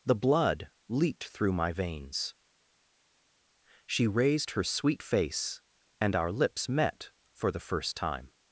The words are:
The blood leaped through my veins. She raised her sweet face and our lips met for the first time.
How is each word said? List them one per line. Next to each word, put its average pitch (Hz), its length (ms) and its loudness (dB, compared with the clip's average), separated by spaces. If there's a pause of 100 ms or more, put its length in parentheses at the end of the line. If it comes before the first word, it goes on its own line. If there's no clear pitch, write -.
The 123 120 4
blood 117 540 2 (200)
leaped 143 360 0
through 98 280 0
my 85 180 0
veins. 80 640 -6 (1500)
She - 220 0
raised 127 440 2
her 98 120 -2
sweet - 400 -2
face - 580 -2 (400)
and 101 140 2
our 85 160 0
lips - 380 -2
met 135 420 -2 (220)
for 101 180 0
the 90 80 -8
first - 380 -4
time. 65 360 -6 (180)